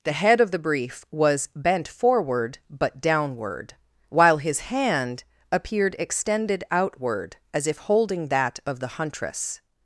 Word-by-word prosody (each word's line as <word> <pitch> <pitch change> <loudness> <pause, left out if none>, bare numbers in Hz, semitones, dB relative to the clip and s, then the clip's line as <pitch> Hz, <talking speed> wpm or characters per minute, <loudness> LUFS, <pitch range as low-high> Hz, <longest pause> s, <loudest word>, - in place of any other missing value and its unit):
The 155 - -1
head 215 +9 +6
of 235 - +5
the 185 0 -2
brief 145 -6 -3
was 150 -2 +2
bent 170 +3 +1
forward 145 - +1
but 135 -2 -3
downward; 145 -7 -2 0.3
while 165 +1 +7
his 150 0 -2
hand 150 - -1 0.3
appeared 195 +1 0
extended 210 +3 -1
outward, 175 -9 -2 0.2
as 150 +1 -1
if 155 - -1
holding 205 -7 +1
that 135 -1 +1
of 140 -3 -5
the 125 - -5
huntress! 155 -3 -5
155 Hz, 140 wpm, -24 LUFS, 140-195 Hz, 0.3 s, while